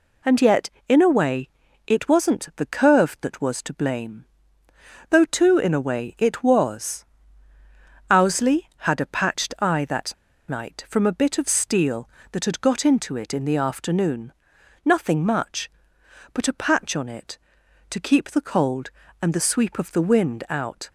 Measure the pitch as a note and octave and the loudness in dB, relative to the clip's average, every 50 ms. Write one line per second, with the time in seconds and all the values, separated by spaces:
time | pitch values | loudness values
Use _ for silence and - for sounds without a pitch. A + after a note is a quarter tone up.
0 | _ _ _ _ _ C4 B3+ B3 C4 A3+ G3+ - - - _ _ _ - B3 D4 | _ _ _ _ _ 2 2 4 6 4 4 4 0 -6 _ _ _ 4 4 6
1 | F4+ F#4 D4 A3 D#3+ C3+ C3 C3 C3+ _ _ _ _ _ _ _ _ - A3 A3 | 6 6 4 4 2 2 0 -4 -6 _ _ _ _ _ _ _ _ 0 0 0
2 | - - D#4 E4+ - F4 A#3 - - - _ - D3+ _ - - B3+ D4 D4 C4 | 2 2 2 2 4 0 -2 -2 -4 -16 _ -8 -8 _ -2 2 4 6 6 6
3 | F3 D3 - _ - C#3 - - C#3+ C3 B2 - - - C#3+ - D3 C3+ B2+ A#2+ | 4 2 -2 _ -10 -10 -6 -4 -4 -4 -4 -6 -10 -12 -6 -4 -4 -2 -2 -4
4 | A#2 A2+ G#2+ A2+ B2 _ _ _ _ _ _ _ _ _ _ _ _ - - - | -8 -10 -14 -18 -20 _ _ _ _ _ _ _ _ _ _ _ _ -20 -20 -20
5 | - _ - D#4+ E4 - - - F4 F4+ F#4 E4 - F#3 D#3 C#3+ C3 C#3 B2 A#2+ | -4 _ 4 4 4 4 2 2 4 4 4 4 2 0 0 0 -2 -2 -4 -4
6 | A#2+ A#2+ - - A3 A3+ A3 - - B3+ B3+ A3+ D3+ A#2 G#2+ A#2 - - - - | -6 -10 -4 -2 -2 -2 -2 0 2 4 4 4 2 0 -4 -8 -10 -10 -12 -12
7 | _ _ _ _ _ - - - _ _ _ - - - - - _ - - - | _ _ _ _ _ -20 -20 -20 _ _ _ -20 -20 -20 -20 -20 _ -20 -20 -20
8 | _ _ G3 F#3 F#3 G3 F#3+ - A#3+ B3+ C#4 E4 - _ _ _ - - D3+ - | _ _ 4 4 4 2 0 0 0 0 0 0 -2 _ _ _ -4 -4 -2 -2
9 | C#3 _ - - F#3+ F#3 - - - - - - G#3 F#3 E3 D3+ C#3+ C#3+ D3 - | -4 _ -4 -4 -4 -4 -4 -6 -8 -10 -6 -4 -2 -2 0 -2 -2 -4 -6 -8
10 | - - - _ _ _ _ _ _ - C#3 A#2 A#2 - _ - - _ - A3 | -8 -10 -16 _ _ _ _ _ _ -10 -10 -10 -10 -12 _ -20 -20 _ -2 0
11 | G3+ G#3 F3+ - C#4 C#4 - - C#4+ - - - - _ A3+ G3 D#3+ C#3 A#2 A#2 | 0 0 0 0 -2 -2 0 -4 -4 -2 -4 -4 -2 _ 0 0 2 0 -2 -4
12 | A#2+ _ _ _ - _ - F#3 - G#3 F3+ - - C4 B3 - - D4+ C#4 A#3 | -8 _ _ _ -20 _ -10 -6 -4 -4 -6 0 0 0 0 2 2 2 2 2
13 | - - C#3+ A#2+ A2 _ - C#3 C3+ D3 D3+ D3 C3+ C3+ - - - - E3+ F#3+ | 0 -4 -8 -8 -6 _ -6 -4 -2 -2 0 0 0 -2 -4 -6 -4 -2 0 0
14 | G3 E3 C3 A#2 A2+ B2 _ _ _ _ _ _ _ _ _ _ _ D4 F4+ E4 | 0 0 -2 -4 -10 -16 _ _ _ _ _ _ _ _ _ _ _ 0 0 0
15 | - - E3 D#3 D#3 G#3 A3+ F#3 - _ - - - - _ _ _ _ _ _ | 0 -2 -2 0 0 0 0 -2 -4 _ -8 -12 -12 -12 _ _ _ _ _ _
16 | _ _ - - - _ _ - - - C4 _ - - - - - - - D#3 | _ _ -20 -20 -20 _ _ -4 -4 -4 -6 _ -2 -2 -2 -2 -2 -6 -8 -8
17 | A#2+ A#2+ A#2 - _ - - _ _ _ _ _ _ _ _ _ _ _ - - | -8 -8 -12 -16 _ -18 -20 _ _ _ _ _ _ _ _ _ _ _ -12 -12
18 | - - F#3 F#3 - - - D4 - - - F#3+ D3 C3 B2+ C3 C3 - _ _ | 0 0 0 0 0 -2 -6 -6 -6 0 0 0 0 0 -2 -6 -10 -14 _ _
19 | _ _ _ _ - E3+ D#3+ F3 - - - B3 A#3 G3 - - F3 - - F3 | _ _ _ _ -2 -2 -2 0 -2 -2 0 0 -2 -2 -2 -8 -10 -4 -2 -2
20 | E3 F#3 A#3 A3+ F#3+ C#3 A#2 A2+ - - D#3 D3 C3 A#2 - _ - - | 2 2 2 2 2 0 -4 -8 -10 -8 -8 -6 -6 -8 -10 _ -18 -16